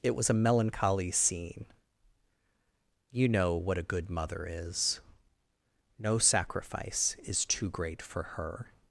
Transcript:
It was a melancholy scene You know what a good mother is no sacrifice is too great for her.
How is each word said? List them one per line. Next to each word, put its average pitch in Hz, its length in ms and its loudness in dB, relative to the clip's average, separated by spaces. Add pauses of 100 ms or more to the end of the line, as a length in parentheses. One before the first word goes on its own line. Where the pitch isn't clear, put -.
It 117 120 2
was 123 160 2
a 110 120 4
melancholy 107 680 4
scene 87 560 -2 (1400)
You 123 160 4
know 92 280 4
what 87 220 0
a 85 60 -4
good 85 260 -2
mother 82 400 -4
is 85 500 -2 (1000)
no 107 180 2
sacrifice - 1040 0
is - 220 -2
too - 240 -2
great 82 320 -6
for - 220 -6
her. - 480 -8 (180)